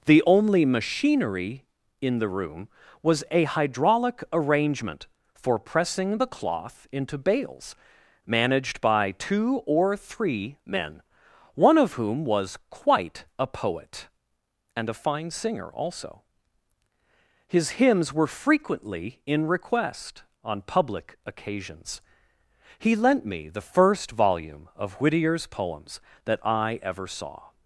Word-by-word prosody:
The 155 Hz, +1 st, +9 dB
only 190 Hz, -1 st, +6 dB
machinery 125 Hz, -, 0 dB, 0.3 s
in 125 Hz, -3 st, -1 dB
the 110 Hz, -2 st, -1 dB
room 95 Hz, 0 st, -7 dB, 0.3 s
was 160 Hz, -2 st, +2 dB
a 170 Hz, 0 st, +5 dB
hydraulic 160 Hz, -, +1 dB
arrangement 145 Hz, -, 0 dB, 0.3 s
for 120 Hz, -4 st, -1 dB
pressing 190 Hz, -, -1 dB
the 260 Hz, -, +1 dB
cloth 285 Hz, -, -7 dB
into 140 Hz, +2 st, -5 dB
bales, 210 Hz, -, -2 dB, 0.5 s
managed 125 Hz, +3 st, +1 dB
by 105 Hz, -3 st, +3 dB
two 220 Hz, -, -1 dB
or 180 Hz, +7 st, +3 dB
three 155 Hz, -, -5 dB
men, -, -, -5 dB, 0.5 s
one 320 Hz, -, +8 dB
of 270 Hz, -9 st, +4 dB
whom 115 Hz, +6 st, -3 dB
was 100 Hz, -6 st, -1 dB
quite -, -, +1 dB
a -, -, 0 dB
poet, -, -, -7 dB, 0.7 s
and 115 Hz, 0 st, -4 dB
a 115 Hz, -1 st, -6 dB
fine 155 Hz, +2 st, -3 dB
singer 225 Hz, +5 st, -5 dB
also. -, -, -8 dB, 1.3 s
His 175 Hz, -5 st, +2 dB
hymns 215 Hz, -, +4 dB
were 155 Hz, 0 st, +2 dB
frequently 125 Hz, -, -1 dB
in 150 Hz, +2 st, +1 dB
request, 185 Hz, +7 st, -3 dB, 0.2 s
on 105 Hz, -3 st, -5 dB
public -, -, -2 dB
occasions. 100 Hz, -6 st, -10 dB, 0.8 s
He 225 Hz, +1 st, +3 dB
lent 255 Hz, +5 st, +3 dB
me 80 Hz, -6 st, -7 dB
the 105 Hz, +7 st, -9 dB
first 185 Hz, -, +4 dB
volume 85 Hz, -7 st, 0 dB
of 100 Hz, +2 st, -8 dB
Whittier's 160 Hz, +2 st, +2 dB
poems 80 Hz, -3 st, -8 dB, 0.2 s
that -, -, 0 dB
I 110 Hz, +1 st, 0 dB
ever 95 Hz, 0 st, -6 dB
saw. -, -, -11 dB
145 Hz, 120 wpm, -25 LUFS, -, 1.3 s, The